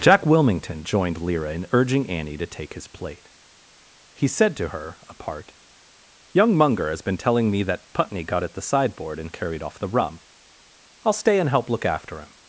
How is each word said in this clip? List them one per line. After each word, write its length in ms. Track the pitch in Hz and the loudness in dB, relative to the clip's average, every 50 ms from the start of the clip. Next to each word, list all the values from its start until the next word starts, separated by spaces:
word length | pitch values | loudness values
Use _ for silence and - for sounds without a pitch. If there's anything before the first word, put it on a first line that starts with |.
Jack 240 | - 160 190 196 - | 8 6 6 6 6
Wilmington 580 | 151 156 160 151 123 92 80 - - 82 78 76 | 4 4 6 6 4 2 0 -4 -8 -10 -10 -6
joined 380 | - - 101 92 87 82 80 | -2 0 0 2 0 -2 -2
Lyra 320 | 85 87 87 80 78 76 78 | -2 -2 -2 -2 -2 -4 -6
in 140 | 85 90 - | -6 -4 2
urging 380 | - 123 131 123 131 139 127 95 | 2 2 4 4 2 0 0 -2
Annie 260 | 90 80 78 76 73 | -4 -6 -4 -6 -6
to 120 | 78 85 | -8 -8
take 260 | 82 - - 78 - - | -8 -8 -12 -12 -12 -12
his 140 | - - | -16 -16
plate. 420 | - - - - - - - - - - - - - _ - - _ - _ - - - - - - - | -16 -14 -12 -12 -12 -12 -14 -20 -20 -20 -20 -20 -20 _ -20 -20 _ -20 _ -20 -20 -20 -20 -20 -20 -4
He 120 | - 143 | -2 -2
said 300 | 131 - - 220 208 147 | -2 2 2 2 2 2
to 120 | - 90 78 | -4 -6 -6
her, 300 | - 78 76 80 82 - - - | -6 -10 -10 -12 -14 -16 -20 -20
apart, 420 | - - - - 78 76 - - - - - - - - - - _ _ _ _ _ _ - - | -20 -12 -10 -10 -10 -10 -12 -16 -20 -20 -20 -20 -20 -20 -20 -20 _ _ _ _ _ _ -20 0
"Young 240 | - 175 214 240 202 | 2 4 4 4 6
Munger 320 | 156 151 143 120 - 82 76 | 6 6 4 4 0 0 -2
has 140 | 80 85 | -4 -4
been 160 | - 101 95 90 | -2 -4 -4 0
telling 320 | - 127 117 120 117 107 | 0 2 2 4 2 2
me 120 | 101 101 101 | 2 2 0
that 280 | 92 90 - - - | 0 -2 -6 -6 -6
Putney 320 | - - 165 - 107 92 82 | -2 -2 -2 -2 -4 -8 -6
got 180 | - 92 90 | -2 -2 -2
at 120 | 90 85 - | -2 -2 -6
the 80 | - | -10
sideboard 580 | - - - 139 139 117 95 - 80 80 78 78 | -6 -2 0 0 0 0 -2 -6 -8 -8 -8 -8
and 100 | 80 82 | -10 -12
carried 320 | - - 95 85 82 78 | -8 -6 -6 -6 -6 -6
off 160 | 78 73 - - | -8 -10 -8 -8
the 120 | 104 92 | -6 -2
rum. 320 | 104 123 95 73 80 - - _ _ _ _ _ - _ - _ _ _ - _ _ _ - | 0 -2 -2 -2 -8 -14 -20 _ _ _ _ _ -20 _ -20 _ _ _ -20 _ _ _ -2
I'll 80 | 226 | -2
stay 260 | 208 - - 220 208 190 | -2 2 2 2 2 4
and 120 | 170 139 | 2 2
help 180 | 131 127 117 - | 2 0 0 0
look 160 | 113 107 - | -4 -2 0
after 360 | 90 80 78 - - - 78 | -2 -2 -2 -6 -10 -14 -14
him." 160 | 73 - - - - | -14 -18 -20 -20 -20